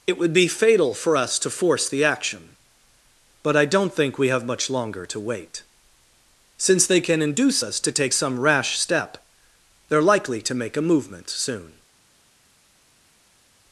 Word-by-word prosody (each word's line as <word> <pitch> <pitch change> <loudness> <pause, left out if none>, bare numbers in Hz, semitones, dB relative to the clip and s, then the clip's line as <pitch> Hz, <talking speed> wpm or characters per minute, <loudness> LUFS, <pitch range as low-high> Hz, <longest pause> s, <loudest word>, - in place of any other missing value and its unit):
It 180 - 0
would 170 -2 -1
be 180 0 +6
fatal 450 - +3
for - - -1
us - - 0
to - - -3
force 180 -3 0
the 140 +1 -1
action, 150 -1 -2 0.9
but 150 -1 0
I 150 0 +5
don't 190 +4 0
think 145 -6 -1
we 135 -1 +1
have 130 -2 -1
much 125 +1 -3
longer 110 -8 -6
to - - -8
wait. 115 +2 -9 0.9
Since 185 -1 +4
they 185 -2 +4
can 165 -2 0
induce 250 - +1
us - - -3
to - - -1
take 135 -4 +1
some 130 -5 0
rash 150 0 +2
step - - -2 0.7
they're 150 0 +2
likely 155 - +2
to 130 - -3
make 120 +3 -7
a - - 0
movement 125 - -2
soon." 90 - -6
150 Hz, 160 wpm, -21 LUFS, 125-175 Hz, 0.9 s, be